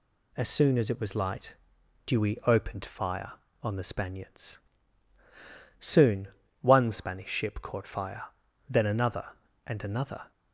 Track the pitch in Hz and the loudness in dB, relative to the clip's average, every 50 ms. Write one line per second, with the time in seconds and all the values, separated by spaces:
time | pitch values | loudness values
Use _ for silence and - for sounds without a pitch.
0 | _ _ _ _ _ _ _ - 120 - - - 151 139 131 120 113 107 117 - | _ _ _ _ _ _ _ -4 -2 -2 2 4 4 4 4 2 0 -2 -2 -4
1 | 113 101 - 107 95 92 107 - - - - _ _ _ _ _ _ _ _ _ | -4 -4 -2 -2 -2 -2 -4 -8 -12 -18 -20 _ _ _ _ _ _ _ _ _
2 | _ - 135 113 107 104 104 - - 120 117 110 - - - - - - - - | _ -2 0 2 2 0 -2 0 4 4 4 4 4 -2 -10 -10 -12 -12 -6 -4
3 | 104 92 90 98 98 - - _ _ _ _ _ - 113 101 95 92 - - - | -2 -2 -2 -4 -6 -10 -14 _ _ _ _ _ -6 -6 -4 -4 -6 -6 -4 -4
4 | 98 92 92 95 98 - _ - - - - - _ _ _ _ _ _ _ _ | -4 -4 -6 -10 -12 -14 _ -14 -14 -14 -14 -16 _ _ _ _ _ _ _ _
5 | _ _ _ _ _ - - - - - - - - - _ _ - - - 165 | _ _ _ _ _ -20 -20 -20 -20 -20 -20 -20 -20 -20 _ _ -4 4 6 8
6 | 147 120 101 98 98 101 - _ _ _ _ _ - 123 131 135 123 113 104 - | 8 8 6 0 -6 -12 -16 _ _ _ _ _ 6 8 8 8 8 2 -2 -4
7 | - 92 92 95 95 - - - - 104 - - - - - 98 - - - - | -6 -8 -8 -8 -10 -8 -6 -4 -4 -4 -6 -8 -10 -8 -10 -10 -10 -8 -6 -6
8 | 98 98 101 104 - - _ _ _ _ _ _ _ - 123 117 107 104 104 113 | -6 -6 -8 -12 -14 -14 _ _ _ _ _ _ _ 0 2 2 2 4 2 2
9 | 123 120 - 98 - - - _ _ _ _ _ _ - 110 101 - 101 104 120 | 0 0 -2 -4 -10 -10 -18 _ _ _ _ _ _ -8 -8 -6 -6 -4 -4 -4
10 | 139 - - - - - _ _ _ _ | -4 -6 -8 -12 -12 -18 _ _ _ _